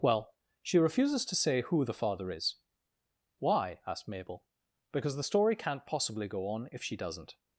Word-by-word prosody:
"Well, 110 -2 +3 0.3
she 180 - +5
refuses 255 - +4
to 205 - -2
say 130 -7 +4
who 145 +3 +2
the 115 - -3
father 100 -5 -2
is." 80 -2 -1 0.8
"Why?" - - +1
asked - - -6
Mabel. 95 -3 -9 0.5
"Because 145 -2 -1
the 145 - -3
story 210 +8 +4
can't 140 -8 -4
possibly 110 -8 -1
go 95 0 -4
on 110 +4 -4
if - - -10
she - - -3
doesn't. - - -8
125 Hz, 175 wpm, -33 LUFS, 105-165 Hz, 0.8 s, she